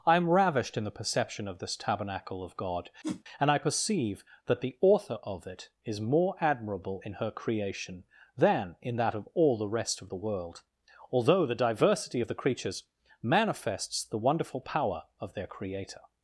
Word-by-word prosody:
I 165 0 +9
am 175 -1 +3
ravished 175 - +4
in 120 - -1
the 105 - -5
perception 105 - -2
of 95 -2 -9
this - - -4
tabernacle 95 -2 -4
of 90 -1 -13
God, 90 -2 -4 0.5
and 140 +1 +5
I 145 - +5
perceive 145 - 0 0.2
that - - +2
the 125 +1 -5
Author 200 +1 +5
of 95 -5 -8
it - - -13 0.2
is 105 -1 -5
more 165 - +3
admirable 105 - -1
in 105 - -9
her 110 -2 -3
creation, 100 -5 -4 0.3
than 85 - +4
in 120 -2 -5
that 115 -1 +1
of 105 -2 -8
all 150 -10 +5
the 105 -1 -2
rest 115 0 -1
of 95 - -16
the 95 - -9
world, 90 -4 -6 0.5
although 130 +8 +5
the 120 - -1
diversity 115 -3 +3
of - - 0
the - - -5
creatures - - -2 0.4
manifests - - +1
the 115 - -5
wonderful 145 +8 +1
power - - -2 0.2
of - - -9
their - - -7
Creator. 95 -1 -9
110 Hz, 175 wpm, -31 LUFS, 95-145 Hz, 0.5 s, I